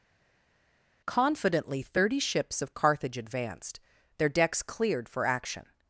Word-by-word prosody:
Confidently 195 - +1
thirty 205 - +2
ships 270 - 0
of 145 - -6
Carthage 145 -4 +2
advanced, 120 0 -7 0.4
their 155 -1 +4
decks 165 +2 +3
cleared 210 - -2
for - - -3
action. 125 -1 -2
150 Hz, 110 wpm, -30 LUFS, 130-200 Hz, 0.4 s, their